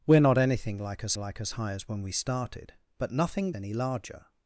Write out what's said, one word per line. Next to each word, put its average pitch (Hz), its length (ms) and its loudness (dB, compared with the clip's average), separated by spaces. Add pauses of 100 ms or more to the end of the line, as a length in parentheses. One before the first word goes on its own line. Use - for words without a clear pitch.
"We're 156 140 8
not 135 180 8
anything 127 400 2
like 101 260 -6
as 107 120 -2
like 101 260 -6
as 107 120 -8
high 107 220 -4
as 98 140 -8
when 104 140 -4
we 95 100 -6
started. - 600 -6 (240)
But 123 140 -4
nothing 170 420 0
any 101 200 -6
larger." 127 520 -6 (200)